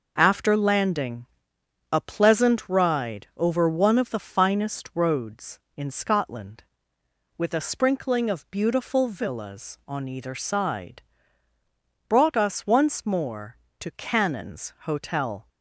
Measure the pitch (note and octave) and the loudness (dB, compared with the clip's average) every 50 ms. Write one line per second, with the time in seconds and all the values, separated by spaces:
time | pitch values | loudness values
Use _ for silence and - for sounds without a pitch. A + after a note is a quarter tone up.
0 | _ _ _ - D#3+ F#3 G3 - - G#3+ G#3+ G#3+ G#3 G3+ G3+ G3+ G3 F#3+ F3 D3+ | _ _ _ 4 4 4 4 4 2 2 2 4 2 2 2 2 2 0 0 -2
1 | C3+ B2 A#2 A#2+ B2 _ _ _ _ _ _ _ _ _ _ _ _ _ - D#3+ | -4 -4 -6 -10 -12 _ _ _ _ _ _ _ _ _ _ _ _ _ -2 -2
2 | _ - - - G#3 G#3+ A3 G#3 A#3+ A#3+ A#3+ G#3+ - - F#3 F#3+ F3+ E3+ D#3+ C#3+ | _ -4 0 4 6 6 6 6 4 2 2 2 0 0 2 2 4 4 2 0
3 | B2 A#2 A2 G#2 - _ _ - E3 F3 D#3+ F3 E3+ E3 D#3+ D#3+ F#3+ G#3+ A3+ B3 | -2 -4 -6 -8 -12 _ _ 0 0 0 2 2 2 2 4 4 4 4 4 4
4 | B3 - - G#3 - - - F#3+ F#3 F#3+ G3 G3+ G#3 G#3+ - - - - _ E3 | 2 0 -4 -6 -6 -2 2 2 4 4 4 0 -2 -4 -6 -10 -14 -8 _ 0
5 | E3+ E3 D#3 C3+ A#2 A2 A2 - - - - _ _ _ _ - C#3+ C#3 - - | 2 2 2 0 -2 -6 -12 -16 -18 -18 -18 _ _ _ _ -8 -8 -8 -8 -8
6 | - - G#3+ G#3 - - A#2 A2+ G2 G2 A2 - _ _ _ _ _ _ _ _ | 0 2 2 2 2 -4 -8 -10 -10 -12 -16 -20 _ _ _ _ _ _ _ _
7 | _ _ _ _ _ _ _ - E3+ E3 - D#3+ - - - _ B3+ C4 C4+ C4 | _ _ _ _ _ _ _ -6 -4 -2 -2 -4 -4 -6 -2 _ 2 2 2 0
8 | - C4+ B3 A#3+ A#3+ A3 F#3+ D3+ - _ - G3 G#3 A3+ A3+ C4 A#3+ - - C4 | -2 -2 -2 0 0 -2 -2 -4 -6 _ -4 0 0 2 2 0 -4 0 0 0
9 | C4 A#3+ G3+ - - C#3+ B2+ A2+ G#2 G2 G2 G2+ - - - _ _ - C#3 C#3 | 0 0 -2 -6 -6 -4 -4 -6 -8 -10 -12 -14 -16 -18 -18 _ _ -8 -6 -6
10 | C3+ C3 C3 C3 B2+ C3 C3 - - - G3+ G3+ G3 E3+ B2 G2+ F2+ - - - | -6 -6 -8 -8 -10 -10 -10 -8 -6 -2 -2 0 0 -2 -4 -4 -8 -12 -18 -20
11 | _ _ _ _ _ _ _ _ _ _ _ _ _ _ _ _ _ _ _ _ | _ _ _ _ _ _ _ _ _ _ _ _ _ _ _ _ _ _ _ _
12 | _ _ G#3+ A#3+ D4+ D#4+ - A#3 G#3 G3+ - - - G3+ A3 C4 D4 D4 - - | _ _ 4 4 4 4 2 0 0 0 -2 -6 0 2 4 4 4 2 0 -4
13 | _ G#3+ F#3+ F3+ D3+ B2 A2 G#2 G#2 A2+ - _ _ _ _ _ - E3+ _ - | _ -2 -2 -2 -2 -4 -6 -8 -10 -14 -16 _ _ _ _ _ -12 -12 _ -12
14 | - - - A3+ G#3 F3 C#3+ A2 F#2 F2+ E2 - - - _ _ - - D3+ C#3+ | -8 -2 0 0 0 0 -2 -4 -8 -12 -14 -14 -14 -16 _ _ -6 -4 -4 -4
15 | - - F3 D3+ C3+ A#2 G#2 F#2+ - _ _ _ | -4 -4 -4 -2 -2 -4 -6 -10 -14 _ _ _